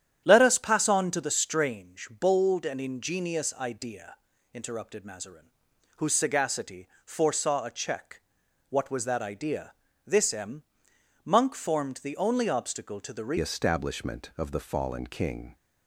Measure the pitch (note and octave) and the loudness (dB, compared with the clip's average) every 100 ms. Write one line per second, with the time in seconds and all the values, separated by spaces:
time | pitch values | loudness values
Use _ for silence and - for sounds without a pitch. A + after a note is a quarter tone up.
0 | _ _ E3 A3 B3+ - - G#3+ - G3 | _ _ 8 10 10 4 2 2 4 2
1 | F#3 F3 D3 - - D#3 C#3+ G#2 F2+ F#2 | 2 -2 -2 -2 0 0 0 -2 -14 -18
2 | - A2 F3+ F#3+ F#3+ F3+ D#3 C3+ C3 B2+ | -18 0 4 6 4 2 -2 -4 -6 -6
3 | C#3 F3+ F3 E3 C#3 - C3 A2 A#2+ G2 | -4 -4 -2 -2 -4 -4 -6 -6 -10 -12
4 | F#2+ - _ _ _ A#2+ A2+ A2+ G#2+ G#2+ | -16 -20 _ _ _ -12 -8 -8 -8 -14
5 | G2 F#2 F#2+ E2 D#2+ _ _ _ _ _ | -14 -14 -14 -16 _ _ _ _ _ _
6 | D#3 - D#3 C#3+ C3+ - G#2+ F#2 F#2 _ | -2 0 2 2 0 -4 -8 -14 -18 _
7 | - - D#3 - D#3+ C#3+ A#2 - - C#3 | -14 2 2 2 0 -2 -4 -8 -6 -6
8 | _ - _ _ _ _ _ C3+ - C3+ | _ -20 _ _ _ _ _ -2 0 -4
9 | A#2 A#2+ G#2+ G2+ D3+ A2+ - _ _ _ | -2 -2 -4 -6 -4 -4 -6 _ _ _
10 | - G3 G#3 G#2+ G2+ D3 _ _ _ _ | 2 2 4 -2 -8 -10 _ _ _ _
11 | _ _ C#3+ G#3 C4 - - D#3 C#3 C3 | _ _ 4 4 4 -2 -2 0 -2 -6
12 | C#3 D3 G3 B3 A3 B2+ - - - G2+ | -8 -2 0 2 2 0 -2 -10 -8 -10
13 | - A2+ A2+ E3 D#2 - F#2 E2 C#2 - | -10 -10 -2 -2 -2 0 2 2 0 -4
14 | B1+ A1+ - - D2+ D2 - D2 C2+ B1 | -6 -8 -12 -6 -4 -4 -4 -4 -2 -6
15 | B1 - E2 A#1 A#1+ - _ _ | -10 -4 -4 -4 -12 -18 _ _